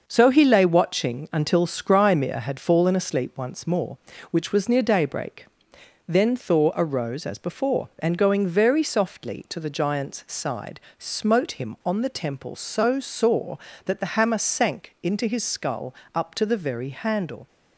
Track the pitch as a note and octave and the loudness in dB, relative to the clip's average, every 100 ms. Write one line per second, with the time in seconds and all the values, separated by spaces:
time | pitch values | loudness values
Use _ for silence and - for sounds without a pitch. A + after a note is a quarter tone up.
0 | _ - B3 C4+ C#4 G#3+ F#3 E3+ - - | _ 6 6 8 6 6 6 4 2 -2
1 | B2+ B2 D#3 D#3 D3+ E3+ F3 - - G3 | -4 -6 -4 -2 2 2 2 -4 2 4
2 | G#3 E3 C#3 B2+ A#2 C3+ - E3+ F3+ F#3+ | 6 4 0 -4 -6 -6 2 4 4 0
3 | - C#3 B2+ - B2+ - - F3 A#2+ B2+ | -2 -4 -4 -6 -10 -8 -4 -4 -4 -10
4 | - - - E3+ - G#3 G3 B3 G#3+ G3 | -20 -20 -4 -4 0 -2 2 2 4 2
5 | C#3+ - - - - _ _ - - _ | 2 -4 -8 -14 -20 _ _ -20 -20 _
6 | - E3+ A3 B3 - E3 D3+ - E3 C3 | 0 2 2 0 0 2 4 2 -2 -2
7 | A#2 C3+ - G2+ F3 - C4+ A#3+ - - | -4 -6 -8 -8 -10 -4 -2 -2 -4 -4
8 | E3 E3+ G3+ G3+ G3 F3 A3 D4+ D4+ A3 | -4 2 2 2 2 2 4 2 0 0
9 | F#3 - A#2+ - - F3 D#3 D3 D3 D3 | -2 -4 -10 -10 -10 -8 -6 -2 -2 -2
10 | C#3 - - - D3 A2+ - - - _ | -4 -10 -14 -8 -6 -6 -10 -16 -20 _
11 | - - G#3+ A3+ - - A#2+ - F3 G3 | -12 -4 2 2 0 -8 -10 -6 -4 -2
12 | B3+ - D#3 C#3 - - - - A#3 C4+ | -4 -4 -6 -6 -10 -12 -8 0 0 0
13 | - - A3+ F3 - E3+ - - - G3 | -6 0 2 2 -2 -12 -14 -10 -6 -4
14 | E3+ - A3+ A3+ - - G#3+ B2 - _ | -2 0 0 0 -2 0 0 -2 -14 _
15 | F3 G3+ A3 A#3 - - D3 A#2 B2+ - | -2 -2 -2 -2 -4 -4 -4 -4 -8 -14
16 | - - - - G#3+ A3+ D3 A#2+ C3+ C3+ | -6 -4 -4 -2 0 0 -2 -4 -6 -6
17 | A3 G#3+ E3 A#2 C3 _ _ | -4 -2 -4 -8 -16 _ _